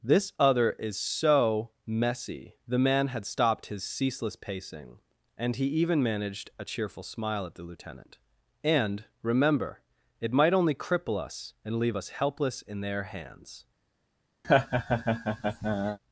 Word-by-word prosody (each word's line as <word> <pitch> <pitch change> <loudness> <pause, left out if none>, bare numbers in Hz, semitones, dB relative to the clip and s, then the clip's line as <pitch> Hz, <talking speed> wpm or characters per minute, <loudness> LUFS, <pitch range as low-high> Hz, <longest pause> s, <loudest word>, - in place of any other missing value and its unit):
"This 190 - +4
other 125 -4 +6
is 110 -3 -6
so 115 -7 +3
messy." 120 +2 -3
The 125 +1 +1
man 135 +1 +4
had 115 -6 -6
stopped 115 0 +1
his 100 -2 -7
ceaseless 130 -5 -2
pacing, 95 -11 -10 0.4
and 120 +1 -1
he 135 +3 0
even 160 +2 +2
managed 105 -4 -2
a - - -9
cheerful - - -5
smile 110 -3 -4
at 85 - -12
the 85 - -12
lieutenant. 85 -1 -14 0.5
"And, 110 -10 +2 0.2
remember, 135 +6 +2 0.4
it 115 +1 -3
might 150 +6 +6
only 175 -5 +5
cripple 155 - -1
us - - -9
and 110 +1 -3
leave 115 -2 +1
us 100 - -5
helpless 140 -2 -1
in 105 -1 -9
their 100 0 -3
hands." 95 - -13
120 Hz, 135 wpm, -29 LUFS, 105-140 Hz, 0.5 s, other